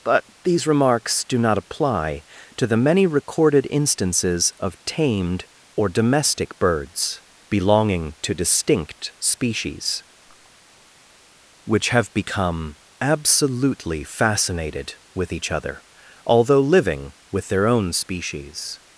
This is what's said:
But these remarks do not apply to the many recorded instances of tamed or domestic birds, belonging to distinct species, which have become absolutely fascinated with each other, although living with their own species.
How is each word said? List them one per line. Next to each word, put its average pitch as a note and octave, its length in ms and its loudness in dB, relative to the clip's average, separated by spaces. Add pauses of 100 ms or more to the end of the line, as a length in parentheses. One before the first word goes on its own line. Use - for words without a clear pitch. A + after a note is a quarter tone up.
But A#2+ 220 2 (180)
these F3 220 0
remarks C#3 580 2
do C3 140 -2
not A2+ 200 2
apply E2+ 640 -2 (340)
to - 80 0
the A2 120 0
many D#3+ 280 4
recorded D3 640 2
instances F#2 880 0
of - 260 -6
tamed F#2+ 600 -2 (300)
or G#2 140 0
domestic A#2 680 0
birds, D#2+ 680 -2 (260)
belonging G2+ 760 2
to G#2 100 -4
distinct - 840 -2
species, - 840 -4 (1600)
which G#2+ 240 0
have A#2+ 240 0
become E2+ 640 -2 (240)
absolutely C3 1040 0
fascinated E2+ 920 -2 (180)
with F#2 200 -4
each - 180 -6
other, - 320 -6 (420)
although A#2+ 360 6
living F#2+ 520 2 (180)
with F#2+ 180 -4
their G2+ 180 2
own G#2+ 260 2
species. - 880 -8 (160)